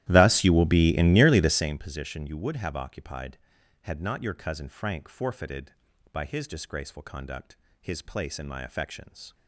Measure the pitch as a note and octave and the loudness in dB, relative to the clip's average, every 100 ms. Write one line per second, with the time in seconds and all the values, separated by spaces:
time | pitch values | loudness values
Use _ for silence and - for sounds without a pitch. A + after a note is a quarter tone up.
0 | - F2 G2 - F#2+ E2+ E2+ F2 E2 - | 6 8 8 6 4 6 6 6 4 6
1 | E2+ F#2+ D3+ A#2+ D#2 - D#2 D2 - D2 | 6 8 8 6 4 0 -4 -8 -12 -12
2 | C#2 - D2 D#2 A2 D3 F#2 C#2+ C2 - | -12 -12 -10 -8 -8 -8 -8 -8 -10 -14
3 | - C2 C2 - _ _ _ _ - D2+ | -14 -12 -12 -16 _ _ _ _ -10 -8
4 | F#2+ C3 A#2 F2 - D#2 C#2+ - G#2+ E2 | -6 -6 -8 -8 -8 -8 -10 -8 -8 -8
5 | - _ B2+ A#2+ D2 C#2 C#2+ _ _ _ | -12 _ -8 -6 -10 -10 -12 _ _ _
6 | _ D#2 D2+ D3 C#3+ D#2+ - D2+ C#2+ - | _ -10 -8 -10 -10 -14 -10 -10 -12 -16
7 | - D2 C2+ C2 - - _ _ - E2+ | -14 -14 -12 -14 -16 -20 _ _ -12 -12
8 | - G#2+ D2+ - C#2+ C2+ B1 - D2 - | -10 -10 -10 -10 -12 -12 -10 -10 -10 -12
9 | - - - _ | -20 -20 -20 _